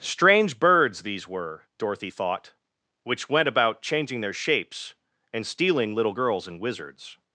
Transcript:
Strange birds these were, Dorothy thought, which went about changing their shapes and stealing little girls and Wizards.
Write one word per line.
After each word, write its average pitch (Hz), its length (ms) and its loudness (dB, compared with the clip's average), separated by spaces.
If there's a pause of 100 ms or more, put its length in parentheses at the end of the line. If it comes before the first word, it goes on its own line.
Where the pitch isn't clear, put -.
Strange 190 540 4
birds 156 460 4
these 98 240 -8
were, 87 400 -8 (100)
Dorothy 104 320 -4
thought, 92 460 -6 (500)
which 120 240 -6
went 147 220 2
about 117 340 2
changing 139 380 -4
their 101 120 -4
shapes - 640 -4 (380)
and 113 120 -6
stealing 143 480 0
little 107 220 0
girls 107 340 -2
and 85 140 -12
Wizards. 87 560 -10 (200)